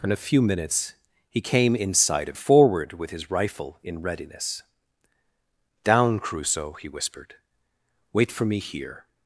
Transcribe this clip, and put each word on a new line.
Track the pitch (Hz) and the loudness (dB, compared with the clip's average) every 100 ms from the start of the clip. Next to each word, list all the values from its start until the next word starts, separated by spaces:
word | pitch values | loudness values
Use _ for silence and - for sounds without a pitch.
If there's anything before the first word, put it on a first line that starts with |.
In | 101 | -2
a | |
few | 101 - 143 | -2 2 2
minutes | 110 92 80 - - - _ _ _ | 4 0 -2 -4 -4 -14 _ _ _
he | 120 | -6
came | - 127 123 117 | 0 2 2 0
in | 98 | 0
sight | 92 - 73 73 | 0 2 0 -4
of | |
forward | - - 143 139 90 73 | -8 6 8 8 4 -4
with | 87 82 | -8 -8
his | 85 78 | -8 -4
rifle | 92 104 - 69 - | -2 -2 -4 -12 -10
in | - 82 | -12 -8
readiness. | 87 82 76 - - - _ _ _ _ _ _ _ _ _ _ _ _ | -8 -8 -12 -10 -10 -10 _ _ _ _ _ _ _ _ _ _ _ _
"Down, | 104 113 120 107 | 4 4 4 0
Crusoe," | - 82 73 82 76 | -4 -6 -4 -4 -6
he | - 78 | -12 -14
whispered; | 73 - - 65 - _ _ _ _ _ _ _ | -8 -10 -10 -20 -20 _ _ _ _ _ _ _
"wait | 104 120 | 0 0
for | - 113 | 0 -2
me | 104 | -2
here." | - 76 67 - _ _ | -6 -10 -12 -16 _ _